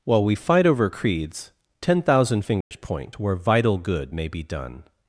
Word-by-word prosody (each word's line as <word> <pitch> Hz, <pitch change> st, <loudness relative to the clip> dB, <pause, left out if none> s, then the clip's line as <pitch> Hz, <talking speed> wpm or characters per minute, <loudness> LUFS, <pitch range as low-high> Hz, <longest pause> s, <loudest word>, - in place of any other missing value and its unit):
While 110 Hz, -3 st, +3 dB
we 105 Hz, 0 st, +2 dB
fight 175 Hz, -, +3 dB
over 125 Hz, -, +4 dB
creeds, 80 Hz, -6 st, -4 dB, 0.3 s
ten 175 Hz, 0 st, +2 dB
thousand 130 Hz, -8 st, +3 dB
fingers 100 Hz, -1 st, -4 dB
point -, -, -9 dB
to -, -, -11 dB
where 100 Hz, -2 st, 0 dB
vital 110 Hz, +2 st, +2 dB
good 85 Hz, -6 st, -5 dB
may 80 Hz, 0 st, -5 dB
be 80 Hz, +1 st, -9 dB
done. 65 Hz, -6 st, -10 dB
100 Hz, 190 wpm, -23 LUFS, 80-115 Hz, 0.3 s, over